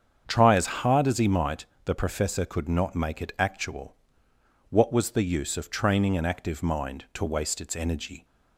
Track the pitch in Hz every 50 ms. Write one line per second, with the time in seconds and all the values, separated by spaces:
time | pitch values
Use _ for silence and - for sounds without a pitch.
0 | _ _ _ _ _ - - 117 113 117 107 92 87 - - - - 123 131 143
1 | 147 135 120 117 113 101 95 90 76 71 78 - - _ _ _ _ - 87 -
2 | - 87 - - 104 90 - - 90 - - 87 76 82 85 85 90 76 - 85
3 | 80 80 80 - 90 80 - - 95 98 - - - - 73 71 67 67 _ _
4 | _ _ _ _ _ _ _ _ _ _ _ _ _ _ 92 104 113 - 117 120
5 | 107 - - 117 101 87 87 76 67 - - 87 82 - - - - 104 98 98
6 | 98 98 95 85 80 87 87 - - 90 80 - - 82 78 76 69 65 65 69
7 | - _ _ - 101 80 78 76 76 - - - 82 - - 85 82 85 82 76
8 | - - - - _ _ _ _ _ _ _